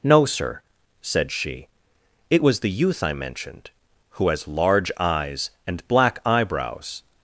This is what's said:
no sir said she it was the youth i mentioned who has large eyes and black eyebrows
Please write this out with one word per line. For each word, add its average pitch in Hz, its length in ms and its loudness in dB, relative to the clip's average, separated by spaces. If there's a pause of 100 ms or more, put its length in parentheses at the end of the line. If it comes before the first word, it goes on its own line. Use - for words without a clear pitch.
no 147 220 6
sir - 380 -4 (400)
said 76 300 -2
she - 360 -8 (640)
it 165 140 4
was 135 180 4
the 104 120 -2
youth 156 320 -2
i 78 100 -2
mentioned 65 580 -12 (400)
who 92 180 0
has 78 180 -2
large 90 520 2
eyes 76 520 -2 (140)
and 90 220 -8
black 123 380 2
eyebrows 87 800 -2 (200)